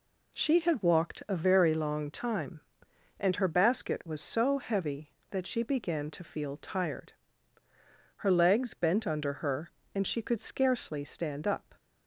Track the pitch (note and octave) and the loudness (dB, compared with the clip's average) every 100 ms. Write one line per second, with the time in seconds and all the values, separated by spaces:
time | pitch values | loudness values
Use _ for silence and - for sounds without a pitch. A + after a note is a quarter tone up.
0 | _ _ _ - - E4 E4+ C#4 F3 E3 | _ _ _ -4 2 4 4 2 4 4
1 | E3 - - F3+ F3+ F#3+ E3+ D#3 D3+ D3+ | 2 -8 -4 0 4 6 6 2 0 -2
2 | D3 - A#3+ G#3+ C3+ D3+ _ _ _ _ | -4 -4 -4 -2 -4 -10 _ _ _ _
3 | _ _ F#3+ F3+ F#3 D#3+ G#3 C4 - D#3 | _ _ -2 0 2 4 4 2 -4 -4
4 | E3 D#3 - A3+ B3+ C#4 - G#3 D#3 C#3 | -4 -6 -2 0 0 0 -2 -2 -2 -6
5 | D3+ _ _ F#3+ F3+ A3+ A3+ C4+ - D#3 | -10 _ _ -6 -4 -4 -2 -2 -2 -4
6 | D3 - E3+ D#3 C#3+ C#3+ - F#3+ F3 C3+ | -4 -8 -8 -6 -4 -6 -6 -2 -2 -4
7 | - _ _ _ _ _ _ _ _ _ | -10 _ _ _ _ _ _ _ _ _
8 | _ _ G3+ F3 F3 A3 B3+ - D#3+ G3+ | _ _ 2 4 4 4 0 0 0 2
9 | G3 D3+ C#3+ C#3+ D3+ C3+ E3+ _ _ G3 | 0 -2 -4 -2 -2 -2 -6 _ _ -4
10 | G3 A#3 - A#3 - - C4 B3 - D3 | -2 -4 -2 -4 -4 0 2 2 -2 -6
11 | D3 - D#3+ C#3+ G3+ F3 _ _ _ _ | -6 -4 -4 -2 -2 -2 _ _ _ _